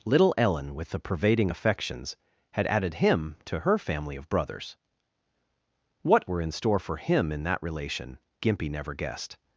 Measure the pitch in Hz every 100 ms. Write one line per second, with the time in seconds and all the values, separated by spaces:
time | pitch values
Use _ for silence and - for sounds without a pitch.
0 | 107 143 190 - 113 78 71 71 85 87
1 | - 87 104 113 95 - 110 101 - -
2 | - - _ _ _ - 98 107 95 80
3 | 202 110 78 78 - 82 175 208 - 76
4 | 73 69 - 95 - - - - _ _
5 | _ _ _ _ _ _ _ _ _ _
6 | 151 - - 87 80 - 113 101 - 80
7 | - 170 80 76 85 90 82 78 71 -
8 | 64 65 _ _ 110 101 76 73 73 73
9 | 76 58 - - _